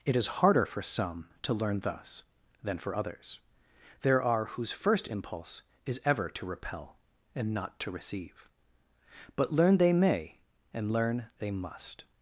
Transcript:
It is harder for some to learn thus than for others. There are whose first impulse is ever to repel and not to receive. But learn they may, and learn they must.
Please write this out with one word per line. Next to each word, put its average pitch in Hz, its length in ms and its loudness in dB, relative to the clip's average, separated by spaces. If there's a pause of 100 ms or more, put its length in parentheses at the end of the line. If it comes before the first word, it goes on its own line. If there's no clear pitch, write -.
It 127 100 2
is 120 120 4
harder 175 380 4
for - 160 -8
some 85 460 -2 (160)
to 123 100 -2
learn 104 280 0
thus - 420 -6 (400)
than 98 140 -2
for 92 180 -6
others. - 460 -6 (600)
There 131 200 4
are 113 240 2
whose - 260 -6
first - 360 0
impulse 95 540 -8 (240)
is 131 200 -4
ever 117 240 2
to - 160 -10
repel 87 500 -10 (400)
and 110 180 -2
not - 260 -6
to - 100 -6
receive. 90 580 -8 (880)
But 185 160 2
learn 175 260 8
they 175 140 6
may, 170 480 2 (320)
and 110 220 -2
learn 113 340 0 (140)
they 104 100 -4
must. - 540 -8 (180)